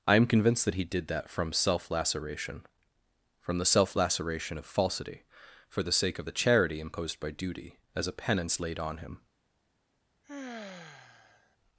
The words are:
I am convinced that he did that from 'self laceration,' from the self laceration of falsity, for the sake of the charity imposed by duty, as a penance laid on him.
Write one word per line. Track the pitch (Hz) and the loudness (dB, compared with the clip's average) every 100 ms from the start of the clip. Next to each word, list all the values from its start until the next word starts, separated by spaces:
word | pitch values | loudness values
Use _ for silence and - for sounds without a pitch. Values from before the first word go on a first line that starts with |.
| - | 6
I | |
am | 104 | 6
convinced | 120 113 107 120 | 8 6 4 2
that | - | 0
he | 92 | -2
did | 87 90 78 | -2 -2 -2
that | 80 - | -4 -4
from | - 82 | -4 -2
'self | 78 - 87 - | 0 2 0 0
laceration,' | 82 80 - 73 76 - - - _ _ _ _ _ _ _ | -2 0 -2 -6 -8 -8 -10 -16 _ _ _ _ _ _ _
from | - 87 | -4 0
the | |
self | 90 110 95 | 4 4 4
laceration | 98 87 - 82 80 - 78 | 2 0 0 -2 -4 -6 -8
of | |
falsity, | - - 92 - - - _ - - - _ | -2 0 0 0 -8 -12 _ -20 -20 -20 _
for | - | -6
the | 85 | 0
sake | - 95 - | 0 0 -2
of | |
the | 73 | -6
charity | - 123 120 85 78 | 0 4 6 4 0
imposed | 78 - 82 - | -6 -6 -6 -6
by | 78 | -8
duty, | 76 92 85 - - _ - | -4 -6 -6 -12 -18 _ -4
as | 90 | -4
a | |
penance | - - 101 85 - | -4 -2 0 0 -4
laid | 82 80 | -4 -4
on | 80 73 | -6 -6
him. | 62 - _ _ _ _ _ _ _ _ _ _ _ 285 262 233 202 180 160 139 127 - - _ _ _ _ | -10 -14 _ _ _ _ _ _ _ _ _ _ _ -12 -10 -10 -12 -14 -16 -20 -20 -20 -20 _ _ _ _